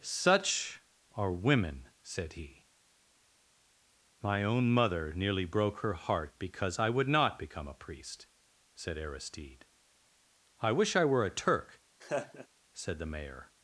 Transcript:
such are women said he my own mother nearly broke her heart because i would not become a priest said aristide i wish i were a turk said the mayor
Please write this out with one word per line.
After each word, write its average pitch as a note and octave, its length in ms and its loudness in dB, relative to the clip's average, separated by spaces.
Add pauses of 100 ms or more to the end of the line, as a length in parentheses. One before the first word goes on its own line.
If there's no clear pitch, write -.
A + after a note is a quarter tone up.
such - 760 2 (320)
are F#2+ 220 0
women F2+ 560 2 (120)
said - 380 -8
he D2 240 -14 (1600)
my G2+ 220 0
own A#2+ 280 4
mother F#2 400 2
nearly F#2+ 320 0
broke G#2 360 0
her G#2+ 120 -2
heart E2+ 480 -4
because F#2 400 -4
i A2 100 2
would C3 200 0
not D3 280 2
become D#2 300 -10
a - 60 -12
priest - 540 -14 (460)
said D#2+ 240 -6
aristide C#2+ 680 -10 (960)
i A2+ 100 4
wish G3+ 240 2
i F3 80 6
were C3 220 4
a F2 100 -4
turk - 460 0 (920)
said D#2+ 280 -8
the D#2+ 100 -6
mayor C#2+ 400 -10 (140)